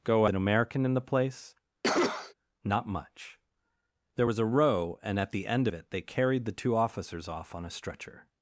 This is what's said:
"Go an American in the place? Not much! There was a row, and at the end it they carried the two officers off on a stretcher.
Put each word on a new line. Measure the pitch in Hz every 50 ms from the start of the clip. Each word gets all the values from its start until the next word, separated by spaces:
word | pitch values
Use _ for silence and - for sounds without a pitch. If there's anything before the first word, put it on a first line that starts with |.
| _
"Go | - 113 110 107 104
an | 98
American | 95 95 101 104 113 117 - - 135 131
in | 131 131
the | 127
place? | 127 - 139 131 131 135 127 - - - _ _ _ _ _ _ - - - 370 - - - - - - - _ _ _ _ _ _
Not | 101 101 117 -
much! | 107 98 80 73 - _ - - - - _ _ _ _ _ _ _ _ _ _ _ _ _ _ _ _
There | - 120
was | 117 110 107
a | 113
row, | 110 120 139 151 147 110 90 85 85 - -
and | - 107 98 98
at | 98 -
the | - 98 95
end | 104 113 127 131 110
it | 90 82 - _
they | - -
carried | - - - - 127 127 131 131 117
the | 110
two | 95 - - 123 117
officers | 113 113 110 - 104 90 - - 85 82
off | 85 80 80 82 - -
on | 87 87
a | 87
stretcher. | - - - - - - - - - - - _ _ _